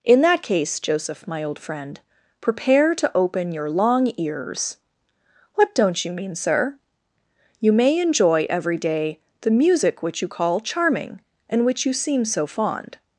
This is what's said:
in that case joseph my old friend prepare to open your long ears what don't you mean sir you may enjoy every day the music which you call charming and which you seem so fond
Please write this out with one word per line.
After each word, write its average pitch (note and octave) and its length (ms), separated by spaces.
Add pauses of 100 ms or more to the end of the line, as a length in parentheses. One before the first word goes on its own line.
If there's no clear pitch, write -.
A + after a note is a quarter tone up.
in B3 180
that E4+ 200
case E3 380
joseph - 480
my D#3+ 160
old D3 160
friend D3 400 (420)
prepare C4+ 540
to - 200
open F3+ 360
your D3+ 180
long A#3 480
ears D3+ 600 (760)
what G#4 200
don't F#3+ 300
you F3 80
mean F3+ 240
sir A#3+ 420 (800)
you G#3+ 140
may B3+ 260
enjoy F#3+ 500
every E3+ 300
day D#3 420 (200)
the A3+ 100
music B3+ 520
which E3 200
you F3+ 60
call E3+ 320
charming D#4 600 (300)
and A#3 160
which B3+ 200
you C4+ 80
seem B3+ 320
so F3+ 200
fond - 520 (220)